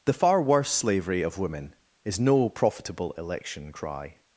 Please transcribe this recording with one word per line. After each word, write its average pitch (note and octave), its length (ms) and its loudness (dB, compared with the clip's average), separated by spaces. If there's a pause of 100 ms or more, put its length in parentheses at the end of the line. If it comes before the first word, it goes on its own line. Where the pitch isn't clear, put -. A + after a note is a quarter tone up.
The C#3 80 2
far F#3 280 4
worse C#3+ 300 4
slavery F#2 500 0
of E2 160 -2
women D#2 380 -6 (280)
is G#2 160 -4
no C3 300 4
profitable F2+ 680 -2
election D#2+ 560 -10
cry. C#2+ 460 -10 (180)